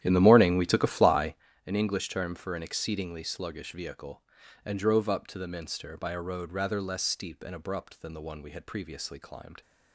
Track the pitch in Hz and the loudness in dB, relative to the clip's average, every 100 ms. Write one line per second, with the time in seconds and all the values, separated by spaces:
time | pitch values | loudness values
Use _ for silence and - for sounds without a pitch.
0 | 92 92 101 117 90 90 90 113 - - | 4 8 10 10 8 4 2 2 2 6
1 | 95 73 80 - _ _ - 101 104 95 | 6 6 -2 -8 _ _ -6 -2 -2 -2
2 | - 98 87 82 - 85 82 - - 98 | -4 -4 -6 -6 -8 -8 -6 -6 -4 -4
3 | 92 82 82 - 87 76 - 87 85 - | -6 -8 -8 -8 -8 -8 -12 -10 -10 -10
4 | 71 73 _ _ - - - 101 104 110 | -14 -14 _ _ -20 -16 -8 0 4 4
5 | 104 98 - 90 90 87 82 - 82 78 | 2 -2 -4 -10 -6 -6 -8 -10 -10 -8
6 | 85 87 87 90 85 92 98 101 95 92 | -6 -6 -6 -6 -6 -4 -2 -2 -4 -4
7 | - - 92 76 - 87 87 95 - - | -4 -4 -8 -12 -12 -10 -6 -6 -8 -16
8 | 82 78 78 78 73 80 - 107 80 73 | -12 -10 -10 -10 -12 -14 -8 -8 -8 -10
9 | - - - - 82 82 _ _ _ | -10 -12 -14 -16 -16 -20 _ _ _